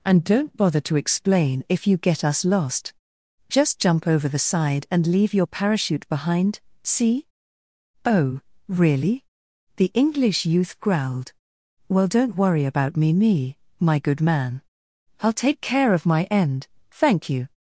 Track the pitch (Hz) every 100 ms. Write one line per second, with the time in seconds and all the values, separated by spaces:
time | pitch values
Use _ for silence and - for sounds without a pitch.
0 | - 185 160 220 302 - 196 151 - 151
1 | - - 196 190 143 131 - 180 202 185
2 | 190 160 151 147 185 196 135 - - _
3 | _ _ _ _ _ 269 302 - 190 165
4 | 170 160 143 143 - 170 151 139 - 175
5 | 165 185 208 202 175 - 202 214 - 147
6 | - 147 156 175 190 - - - - -
7 | 233 247 - _ _ _ _ _ _ _
8 | - 202 135 135 _ - - 180 165 139
9 | 151 254 _ _ _ _ _ - 185 233
10 | 294 302 247 175 165 170 180 - 208 170
11 | 131 127 127 _ _ _ _ _ _ 190
12 | 190 233 254 180 196 160 139 143 139 156
13 | 156 170 220 175 127 - - _ 165 151
14 | 147 143 156 156 127 131 _ _ _ _
15 | _ _ 220 220 254 294 - 262 262 175
16 | 170 160 180 208 156 135 - - _ -
17 | 302 175 - 131 131 _